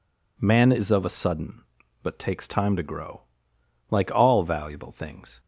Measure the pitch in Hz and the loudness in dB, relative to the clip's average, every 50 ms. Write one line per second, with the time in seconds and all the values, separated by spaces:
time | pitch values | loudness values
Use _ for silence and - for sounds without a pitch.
0 | _ _ _ _ _ _ _ _ 110 101 110 120 120 127 127 - 101 95 107 98 | _ _ _ _ _ _ _ _ 0 2 4 6 6 6 4 2 2 2 2 2
1 | 92 90 - - - 90 82 78 82 - - - _ _ _ _ _ _ _ _ | 2 -2 -6 -2 -2 -2 -2 -2 -6 -10 -12 -18 _ _ _ _ _ _ _ _
2 | _ 85 - _ - 98 92 - - - - 107 101 104 101 87 76 76 78 78 | _ -8 -8 _ -6 -6 -6 -6 -8 -4 -2 0 0 2 0 -2 -2 -6 -8 -10
3 | 78 - - - _ _ _ _ _ _ _ _ _ _ _ _ _ _ 110 101 | -10 -12 -14 -18 _ _ _ _ _ _ _ _ _ _ _ _ _ _ 0 0
4 | 92 - - 110 117 131 127 104 85 82 82 76 76 76 76 73 76 82 - - | 0 2 2 4 4 4 4 2 2 0 -4 -4 -4 -10 -12 -12 -14 -16 -12 -12
5 | - 76 71 - - - - - _ | -12 -12 -12 -16 -20 -20 -20 -20 _